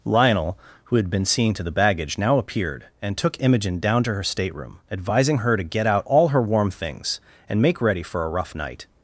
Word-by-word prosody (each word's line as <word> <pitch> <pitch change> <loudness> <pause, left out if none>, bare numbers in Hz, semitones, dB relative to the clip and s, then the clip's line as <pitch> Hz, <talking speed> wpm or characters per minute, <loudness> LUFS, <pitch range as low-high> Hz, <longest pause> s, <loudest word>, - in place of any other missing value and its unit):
Lionel, 105 -6 +3 0.3
who 120 - -1
had 110 -6 +2
been 95 +1 -1
seeing 110 +2 +3
to 90 - -7
the 85 - -5
baggage, 80 -4 +1
now 120 +8 +3
appeared, 90 - -4 0.2
and 100 -1 -5
took 170 -1 -1
Imogen 110 -9 +2
down 110 +6 +2
to 115 -3 -2
her 100 -1 -5
stateroom, 80 -8 -5
advising 130 +10 +1
her 115 0 +2
to 95 - -4
get 110 +7 -2
out 100 -2 +2
all 150 +5 +5
her 140 -4 +3
warm 105 -2 +1
things 95 - -5 0.3
and 105 +2 0
make 170 +3 +3
ready 105 -7 +1
for 85 -1 -5
a - - -3
rough 90 +1 -5
night. 70 -6 -9
105 Hz, 220 wpm, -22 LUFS, 90-120 Hz, 0.3 s, all